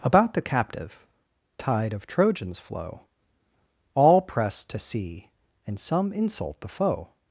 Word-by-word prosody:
About 210 +4 +6
the 175 - 0
captive, 125 -7 -4 0.5
tide 110 0 -1
of 100 -2 -9
Trojans 175 - +1
flow; - - -11 0.9
All 155 +7 +9
press 115 - -3
to 110 - -8
see, 95 -5 -4 0.4
and 100 -1 -7
some 185 - +1
insult 215 +1 -4
the - - -11
foe. - - -2
135 Hz, 130 wpm, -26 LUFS, -, 0.9 s, All